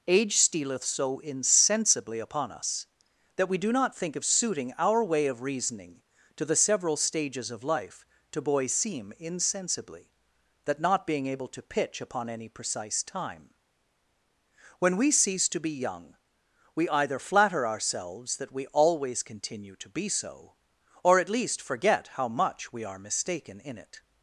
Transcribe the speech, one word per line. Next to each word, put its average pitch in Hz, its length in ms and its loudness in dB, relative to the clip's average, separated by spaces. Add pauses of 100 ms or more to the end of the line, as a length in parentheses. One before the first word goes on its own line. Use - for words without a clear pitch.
Age 208 300 4
stealeth 135 460 2
so 135 360 -2
insensibly 139 1000 2
upon 117 320 -4
us, - 360 -6 (480)
that 185 140 2
we 185 80 2
do 202 140 2
not 254 240 2
think 160 220 -4
of 147 100 -6
suiting 143 540 2
our 220 240 4
way 156 240 2
of 120 140 -2
Reasoning 117 640 -6 (340)
to 156 80 -4
the 151 100 0
several 180 400 2
Stages 131 560 -2
of 117 140 -12
Life; 139 400 -4 (260)
to 156 100 -4
boys 135 320 2
seem 117 460 -4
insensibly 175 920 -6 (520)
that 147 140 -2
not 185 260 2
being 143 220 0
able 135 220 -6
to - 140 -12
pitch - 380 -2
upon 120 280 -6
any 113 200 -8
precise - 540 -6
Time, 101 520 -8 (1200)
when 180 180 2
we 277 140 4
cease - 380 2
to 170 100 -2
be 156 120 -2
young, 107 440 -8 (600)
we 165 140 2
either 143 300 2
flatter 180 480 4
ourselves 107 680 -4
that 127 160 -10
we 135 140 -4
always 147 560 2
continue 104 520 -10
to - 140 -18
be 185 200 -4
so, 78 460 -6 (480)
or 180 160 8
at 175 100 0
least 214 320 -2
forget 147 520 2
how 127 160 0
much 143 440 -2
we 113 120 -6
are 95 140 -10
mistaken 104 640 -6
in 131 160 -12
it. - 240 -20 (220)